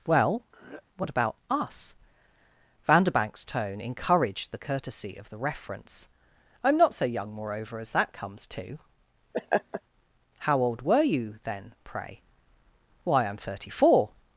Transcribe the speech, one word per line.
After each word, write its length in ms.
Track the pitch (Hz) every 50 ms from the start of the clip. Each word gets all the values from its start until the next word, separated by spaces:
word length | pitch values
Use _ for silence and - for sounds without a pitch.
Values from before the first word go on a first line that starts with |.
| _
"Well, 380 | - 160 143 107 127 190 247 _ _ _ - - - - - _ _ _
what 120 | - 117 -
about 260 | - 123 117 110 - _ _ _
us?" 460 | 254 294 - 135 - - - - - _ - _ _ _ _ _ _ _ _ _ _ _ _ _ _ _ _
Vanderbank's 580 | - 147 170 190 180 - 123 107 104 - - -
tone 380 | - - 131 107 98 98 104
encouraged 680 | 101 117 127 - - - 175 175 139 101 92 - - -
the 60 | -
courtesy 580 | 101 - - 139 135 - 131 - - - 101 -
of 120 | - 98 -
the 80 | 107
reference. 720 | 107 123 147 143 - - - 101 104 - - - - - _ _ _ _ _ _ _ _ _ _ _ -
"I'm 140 | 262 302
not 160 | 320 349 - -
so 120 | - -
young 260 | 123 117 110 101 107
moreover 480 | 107 107 107 107 104 107 110 - 117 113
as 120 | 113 -
that 220 | - 165 208 - -
comes 340 | - - 98 101 - -
to." 320 | - - - 95 98 123 - _ _ _ _ _ _ _ _ _ _ - 208 - _ - 208 - _ - - _ _ _ _ _ _ _ _ _ _ _ _
"How 200 | - 151 147 135
old 220 | 123 120 117 113
were 200 | 120 147 214 277
you 360 | 320 277 170 127 113 107 107 107 _
then, 280 | 117 104 98 98 104 - _
pray?" 400 | _ - - 101 98 98 95 - _ _ _ _ _ _ _ _ _ _ _ _ _ _ _ _
"Why 240 | _ 180 151 131 117
I'm 100 | 101 104
thirty 340 | 107 - - 98 - - 101
four." 400 | - - 269 339 294 151 107 - - - _ _ _